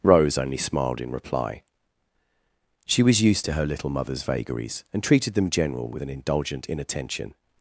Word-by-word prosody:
Rose 75 Hz, -2 st, +7 dB
only 65 Hz, 0 st, -2 dB
smiled 65 Hz, -2 st, -1 dB
in 60 Hz, 0 st, -7 dB
reply. 65 Hz, -, -5 dB, 1.2 s
She 125 Hz, -, +5 dB
was 120 Hz, -3 st, +7 dB
used 105 Hz, -2 st, +4 dB
to 80 Hz, -, -2 dB
her 75 Hz, 0 st, 0 dB
little 75 Hz, -1 st, -4 dB
mother's 65 Hz, -2 st, -4 dB
vagaries -, -, -4 dB
and 105 Hz, +1 st, -3 dB
treated 130 Hz, -3 st, +4 dB
them 95 Hz, -4 st, +2 dB
general 75 Hz, -7 st, -1 dB
with 75 Hz, -, -8 dB
an 70 Hz, -, -7 dB
indulgent 70 Hz, 0 st, -3 dB
inattention. -, -, -5 dB
75 Hz, 165 wpm, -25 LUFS, 65-100 Hz, 1.2 s, Rose